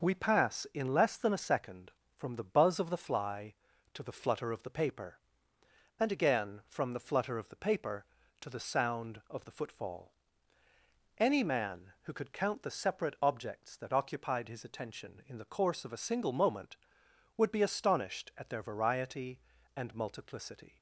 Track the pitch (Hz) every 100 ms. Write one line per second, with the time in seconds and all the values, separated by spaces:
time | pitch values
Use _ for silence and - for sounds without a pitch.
0 | 170 185 - 214 120 - - 147 131 143
1 | 214 - 220 196 - 131 - 92 92 _
2 | _ _ 139 117 95 147 175 175 165 175
3 | - 117 101 101 104 _ _ _ _ -
4 | - - 131 110 117 113 - - 151 -
5 | 92 - _ _ _ _ _ _ _ _
6 | 220 185 160 120 101 104 _ - 127 120
7 | - 135 120 117 - - 202 214 110 104
8 | - _ _ _ - - - 143 120 117
9 | 113 107 _ 143 - - 147 - 101 90
10 | 92 _ _ _ _ _ _ _ _ _
11 | _ _ 233 285 190 127 104 90 95 _
12 | - - 135 - 202 208 139 - 196 -
13 | 160 - 143 127 113 - - - 117 131
14 | - 139 - 123 117 117 117 - 120 -
15 | 117 110 - 120 110 - 185 - 120 117
16 | - 233 202 127 185 101 - - _ _
17 | _ _ _ - 220 214 202 - 208 160
18 | 95 - - - 139 117 110 104 110 127
19 | 127 143 127 127 _ _ _ - 120 110
20 | 107 - - 117 - 107 - _